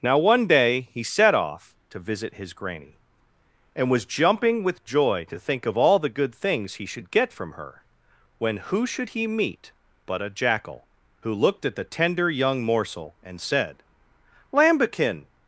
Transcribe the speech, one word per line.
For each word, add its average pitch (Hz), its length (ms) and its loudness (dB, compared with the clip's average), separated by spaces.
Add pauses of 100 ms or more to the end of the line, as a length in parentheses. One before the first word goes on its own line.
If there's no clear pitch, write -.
Now 127 140 4
one 220 300 4
day 127 440 4
he 120 120 -8
set 202 320 4
off 80 400 -4 (160)
to - 80 -12
visit 107 360 -6
his 95 180 -12
Granny, 82 440 -12 (760)
and 127 160 0
was 123 140 0
jumping 220 580 2
with 180 200 -4
joy 117 420 0
to 127 140 -12
think 135 260 -4
of 110 120 -2
all 165 220 4
the 156 100 -2
good 123 240 -2
things 127 420 -4
he 101 100 -10
should - 260 -14
get 247 200 0
from 82 220 -12
her, 71 300 -16 (560)
when 113 180 -2
who 208 300 -2
should 247 220 -8
he 226 200 -6
meet 214 460 -6 (340)
but 92 160 -4
a 101 80 -8
Jackal, 104 560 -4 (360)
who 113 100 -4
looked 135 320 0
at 120 100 -2
the 98 100 -6
tender 175 460 0
young 131 320 0
morsel 107 600 -2
and 90 180 -14
said: 101 420 -4 (720)
"Lambikin! 226 760 2 (200)